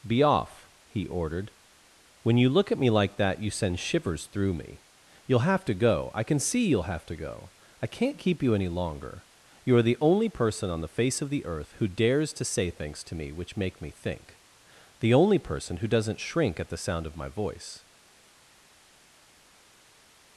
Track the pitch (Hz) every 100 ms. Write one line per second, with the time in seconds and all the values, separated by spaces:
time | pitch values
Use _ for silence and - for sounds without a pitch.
0 | 101 117 147 104 - - - _ _ 107
1 | 85 87 78 85 104 - _ _ _ -
2 | _ _ 117 120 127 160 196 220 131 107
3 | 98 - 98 82 107 - 101 87 - 170
4 | 104 78 - 101 98 82 50 - _ _
5 | - - - 127 151 190 - 95 113 82
6 | 64 - 113 147 - 247 220 117 85 82
7 | - 82 73 55 - _ - - - -
8 | 254 285 185 170 131 104 92 85 87 73
9 | 64 - - _ _ - - 120 113 120
10 | 151 196 226 - 113 - 95 82 80 -
11 | 127 - 143 143 - 80 71 - 110 90
12 | 113 139 156 - - - 90 - 76 73
13 | - 82 71 78 87 - 95 - 73 -
14 | 110 - - - _ _ - - - _
15 | 113 127 196 196 - 71 - 87 110 117
16 | 110 95 - 170 131 82 82 82 - 82
17 | 78 80 69 85 98 - - - _ _
18 | _ _ _ _ _ _ _ _ _ _
19 | _ _ _ _ _ _ _ _ _ _
20 | _ _ _